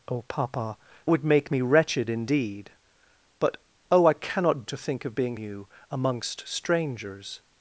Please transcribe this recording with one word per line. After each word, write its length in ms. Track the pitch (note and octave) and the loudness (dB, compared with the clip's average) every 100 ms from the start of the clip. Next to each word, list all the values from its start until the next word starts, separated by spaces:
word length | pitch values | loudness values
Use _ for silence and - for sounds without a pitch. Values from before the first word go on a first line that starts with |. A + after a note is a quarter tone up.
| - | -6
Oh, 140 | B2 - | -8 -4
papa, 480 | - B2+ C3 A2+ G#2+ _ - - | -4 -2 -4 -6 -10 _ -8 0
would 160 | E3 | 2
make 260 | D3+ D3 C#3+ | 6 4 4
me 100 | C3+ | -2
wretched 480 | B2 D3+ D#3+ - A2+ | 4 4 4 -2 -2
indeed! 640 | A2+ A#2 D3 A2+ G2+ G2+ _ _ _ _ _ _ _ | -2 0 0 0 -8 -16 _ _ _ _ _ _ _
But 200 | D3+ - _ _ _ | -2 -2 _ _ _
oh, 160 | F3+ E3+ | 6 6
I 60 | |
cannot 560 | D3 - - F3 D#3 | 4 -4 0 0 0
to 100 | G#2 | -6
think 300 | C3 - C3 | -8 -6 -6
of 100 | C3+ | -4
being 220 | G#2+ B2 A#2 | -2 -2 -4
you 300 | G#2+ G2+ G2+ - _ | -8 -10 -14 -20 _
amongst 540 | C3+ C3 A#2+ - - - | -2 -2 -2 -6 -10 -10
strangers! 920 | - - E3+ D#3 A#2 G2+ G2 G2 - _ _ | -8 0 0 0 -6 -10 -12 -16 -18 _ _